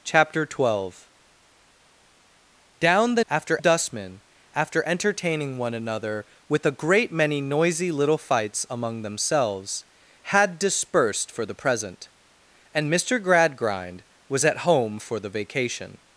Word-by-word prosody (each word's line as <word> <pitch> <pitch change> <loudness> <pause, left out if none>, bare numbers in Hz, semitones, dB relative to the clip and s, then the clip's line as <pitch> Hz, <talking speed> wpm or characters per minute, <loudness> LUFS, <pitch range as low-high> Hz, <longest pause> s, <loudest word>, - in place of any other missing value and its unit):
CHAPTER 155 -1 +3
twelve 100 -9 -2 1.7
DOWN 205 +9 +5
THE 235 -1 +4
after 155 +2 0
dustmen, 120 - 0 0.3
after 155 +2 0
entertaining 170 -5 -1
one 120 -1 -4
another 110 -2 -6 0.2
with 150 +1 0
a 155 - +4
great 185 - +2
many 150 -3 +1
noisy 165 +5 +1
little 150 +1 +2
fights 105 -7 -1
among 115 -3 -6
themselves, 100 -2 -1 0.4
had 200 -3 +3
dispersed 195 0 +1
for - - -6
the - - -10
present, - - -3 0.6
and 150 -1 0
Mister 180 +9 +2
Gradgrind 120 - +2 0.2
was 135 +2 +1
at 155 +2 +2
home 120 -11 +3
for 110 0 -7
the 105 0 -9
vacation. 120 +5 -5
150 Hz, 120 wpm, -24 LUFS, 110-165 Hz, 1.7 s, DOWN